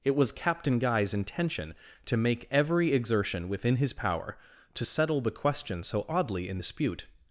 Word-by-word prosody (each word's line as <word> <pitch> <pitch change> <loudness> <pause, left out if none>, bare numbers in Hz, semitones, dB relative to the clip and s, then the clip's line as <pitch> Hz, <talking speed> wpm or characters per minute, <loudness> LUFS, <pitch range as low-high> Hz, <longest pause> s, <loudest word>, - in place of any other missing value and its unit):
It 140 0 +2
was 140 -6 +5
Captain 165 -7 0
Guy's 115 -6 +2
intention 100 - -3 0.3
to 120 - 0
make 120 +1 +1
every 165 +5 +3
exertion 110 -8 +1
within 100 +6 +1
his 135 -1 +2
power - - -3 0.4
to - - -1
settle 155 -2 +2
the 115 -3 0
question 145 -12 -2
so 105 +3 -2
oddly 105 - -1
in 95 -1 -5
dispute. 90 -1 -2
120 Hz, 165 wpm, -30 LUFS, 100-145 Hz, 0.4 s, was